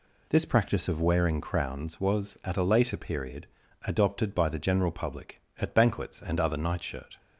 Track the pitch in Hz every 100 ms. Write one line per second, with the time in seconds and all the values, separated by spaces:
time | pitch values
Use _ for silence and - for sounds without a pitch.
0 | _ _ _ 120 - 117 - 98 - 78
1 | 85 87 87 78 - 85 67 69 78 -
2 | 95 104 101 - - 90 92 113 123 -
3 | - 76 65 69 - _ _ _ - 85
4 | 101 - 104 90 80 76 95 95 90 -
5 | 78 65 - - _ - 104 110 117 90
6 | - - 95 85 80 73 82 87 - 65
7 | - - _